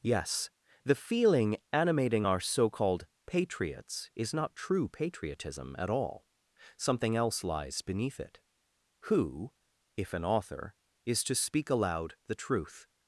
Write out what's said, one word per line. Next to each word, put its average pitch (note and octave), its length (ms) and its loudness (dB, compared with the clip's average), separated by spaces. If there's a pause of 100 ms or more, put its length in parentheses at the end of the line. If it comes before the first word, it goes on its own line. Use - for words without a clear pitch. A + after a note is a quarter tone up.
Yes, - 480 0 (340)
the C3+ 120 4
feeling E3 640 4 (140)
animating C#3 560 4
our F#2+ 160 4
so - 280 2
called F#2+ 380 0 (200)
"patriots" - 880 -4
is A2 180 -4
not D#3 220 -2
true F#3 340 0
patriotism C#2 920 -8
at F#2 120 -2
all. A#2+ 340 -2 (520)
Something A#2 380 0
else A2+ 300 0
lies D2+ 360 -4
beneath G#2+ 380 -4
it. - 220 -12 (640)
Who, G2 500 0 (440)
if G2 160 -4
an E2+ 120 -4
author, G2+ 500 -2 (300)
is A#2 200 0
to B2+ 100 -2
speak - 360 -2
aloud F2 460 0 (100)
the A2 80 -4
truth? - 540 -4 (180)